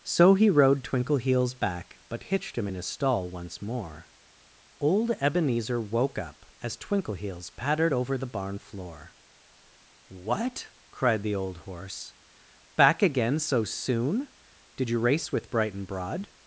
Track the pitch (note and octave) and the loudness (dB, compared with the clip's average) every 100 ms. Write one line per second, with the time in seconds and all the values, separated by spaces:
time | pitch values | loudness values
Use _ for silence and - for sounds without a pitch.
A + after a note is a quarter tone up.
0 | - - F3+ F#3+ G#3+ D3 C3+ C#3 - B2+ | -4 6 6 8 6 6 6 4 0 -2
1 | B2+ C#3+ A#2+ B2+ B2+ B2+ G#2 F2 - - | 0 0 2 2 0 0 -4 -4 -10 -20
2 | - A#2 - F#3+ - - G2+ F#2 - - | -10 -10 -4 -4 -2 -6 -4 -6 -8 -2
3 | C3+ A2 F2+ F2 F2 - G#2 B2 E2+ E2 | 0 0 -2 -8 -10 -8 -6 -6 -8 -12
4 | - _ _ _ - - _ _ D3 G3 | -18 _ _ _ -20 -20 _ _ 0 2
5 | A3+ G#3+ C#3 E3 D3+ A#2 A2+ A#2+ G#2+ A#2 | 0 0 0 2 2 0 -2 -4 -2 0
6 | C#3 - D#2+ - - - A#2 - - G3+ | 0 -2 -8 -12 -20 -10 -10 -10 -2 -2
7 | F#3 F2+ G2 F2 - - C3 D3+ E3 C3 | -2 -6 -6 -8 -12 -8 -4 0 2 0
8 | B2 C3 C3 G#2 F#2+ G2 - G2 F2+ D2 | 0 -4 -4 -6 -6 -6 -10 -10 -10 -12
9 | D#2 - _ _ _ - - - _ _ | -18 -20 _ _ _ -20 -20 -20 _ _
10 | _ F#2+ F#2 C3 B3 - - - _ - | _ -12 -4 -2 -2 -4 -14 -20 _ 0
11 | B2+ A2 G#2 G2 F#2+ F2 F#2+ F2 F#2+ - | 2 2 0 -2 -4 -6 -12 -10 -10 -12
12 | - - - - - - - - C#3+ D#3 | -14 -20 -20 -20 -20 -20 -8 6 6 6
13 | F#3 C3+ A#2 D3+ - B2 G#2+ - - A#2 | 2 4 2 0 0 0 0 -4 -2 0
14 | B2 G#3+ C#4+ - - - - - B2 A#2 | 0 -2 -4 -14 -20 -20 -20 -6 -2 2
15 | A#2+ D#3 - A#2+ - A#2 G#2+ G2 G2 F#2+ | 2 2 0 -4 0 0 0 -2 -6 -4
16 | F2+ D#3 G3+ - | -4 -6 -8 -14